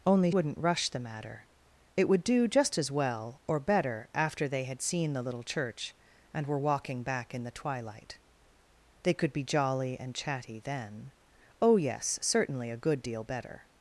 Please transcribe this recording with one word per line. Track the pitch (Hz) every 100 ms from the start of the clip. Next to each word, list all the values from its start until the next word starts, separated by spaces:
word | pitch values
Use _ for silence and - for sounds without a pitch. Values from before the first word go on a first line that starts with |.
Only | - 196 180
wouldn't | 185 147 -
rush | 165 170 -
the | 127
matter; | 120 110 113 113 - _ _ _ _ -
it | 190
would | 190
do | 202 247 233
just | 269 277 -
as | 135
well, | 143 135 113 113 123 -
or | 156
better, | 139 202 135 110 117
after | - 156 - 147
they | 135
had | 131 131
seen | - 175 160
the | 135
little | 123 120
church, | 117 - 123 - - - - - _
and | 156 143
were | 147
walking | 147 143 - 127
back | 123 127 117
in | 127
the | 120
twilight. | - 156 131 113 104 - - _ _ _ _ _ _ _ _
They | 180
could | 170 160
be | 147
jolly | 135 151 135 131 131 127
and | 127
chatty | 123 - 135 - 110
then. | 139 139 107 107 131 _ _ - - _
Oh | 233 220
yes, | 139 110 110 -
certainly | - - - 135 117
a | 117
good | 160 143
deal | 123 113
better. | 110 127 - - - _